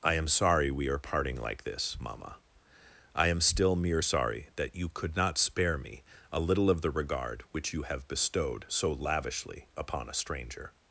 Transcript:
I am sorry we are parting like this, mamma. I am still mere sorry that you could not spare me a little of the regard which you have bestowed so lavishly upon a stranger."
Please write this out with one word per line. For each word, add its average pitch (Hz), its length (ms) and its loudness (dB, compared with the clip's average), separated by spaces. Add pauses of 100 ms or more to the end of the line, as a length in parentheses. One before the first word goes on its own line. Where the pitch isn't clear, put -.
I 82 120 4
am 80 120 0
sorry 78 440 4
we 69 180 -2
are 69 80 0
parting 65 420 -2
like 55 240 -6
this, - 360 -6
mamma. 50 380 -10 (760)
I 85 140 4
am 85 140 2
still 92 340 4
mere 85 260 4
sorry 60 540 0
that 73 220 -4
you 90 120 -2
could - 280 -4
not 90 220 2
spare 87 380 2
me 53 280 -10 (260)
a 76 80 -2
little 92 320 4
of 85 120 4
the 82 80 2
regard 67 600 -4
which - 220 -4
you 76 100 -2
have 71 240 -6
bestowed - 600 -2
so - 240 0
lavishly 71 840 -4
upon 69 360 -6
a - 40 -10
stranger." - 600 -6 (160)